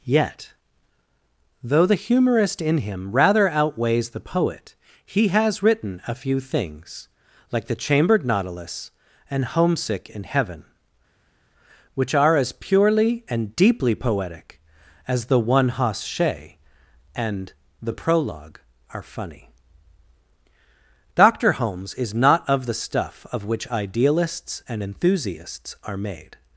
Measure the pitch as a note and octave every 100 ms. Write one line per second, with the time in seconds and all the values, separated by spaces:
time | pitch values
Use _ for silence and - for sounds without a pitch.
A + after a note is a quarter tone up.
0 | B2 D3 A2+ - - _ _ _ _ _
1 | _ _ _ _ _ _ A#2+ D3 F#3 G#3
2 | - B3 B3+ A#3+ G#3 - D#3 D#3+ G2+ F#2+
3 | F#2+ A#2 E3 G#3+ F#3+ D3+ D3+ A2+ A#2 A#2
4 | A2+ A2 - F#3 C3 - - _ _ _
5 | _ G3 G#3+ G3 A3 G3+ G3 - G#2 F#2
6 | - B2 C3+ C3+ C3 D3 E2+ D2+ D#2+ -
7 | - _ _ _ _ A#2+ - A2+ - C#3+
8 | F3 G#3+ C3 G#2 F#2 F2+ E2+ - - _
9 | _ _ _ C#3 B2+ E3 E3+ D#3+ - G2
10 | - G#2+ G2+ C#3+ G#2 D#2+ - _ _ _
11 | _ _ _ _ _ _ _ - _ -
12 | B2+ D3 D3 D#3+ B2 - - F#3+ G#3 G#3+
13 | A3+ A#3 - A#2 G#2+ - G#3 A#3+ B2+ G#2+
14 | A#2+ G2+ F2+ E2 - - _ _ - _
15 | - B2+ A#2 B2+ A2 C3+ C3 B2 A#2+ G#2
16 | - - E3+ D#2+ D2 _ _ _ _ _
17 | _ - A2+ G2+ F#2+ _ _ _ A2+ A2
18 | - E3 B2+ D2+ D2+ - _ _ _ G#2
19 | - - F#2+ D2 - _ _ - _ _
20 | _ _ _ _ _ _ _ _ _ _
21 | _ - G#3+ A3+ A3 - A#2 F2+ F#2+ -
22 | A2+ A2 C3+ E3 - C3+ B2 A2 - B2+
23 | F#2 - - A2+ G#2 A2 - A2+ G2+ A2+
24 | C3+ D#3+ E3+ - - - - A2 G2 G2
25 | F3 F#3+ A2 D#2+ - - - - - G2
26 | G#2 E2 C#2+ - _